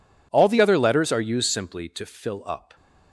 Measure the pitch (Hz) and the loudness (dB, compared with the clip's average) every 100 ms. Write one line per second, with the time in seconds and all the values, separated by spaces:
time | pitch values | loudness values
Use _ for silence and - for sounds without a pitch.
0 | _ _ _ 123 202 220 208 180 117 139 | _ _ _ 2 4 4 4 4 4 2
1 | 160 117 110 120 117 110 92 90 85 - | 0 -2 -2 -2 -2 -4 -8 -12 -12 -14
2 | 98 - 120 101 - 85 _ _ _ _ | -16 -12 -10 -10 -10 -12 _ _ _ _
3 | _ | _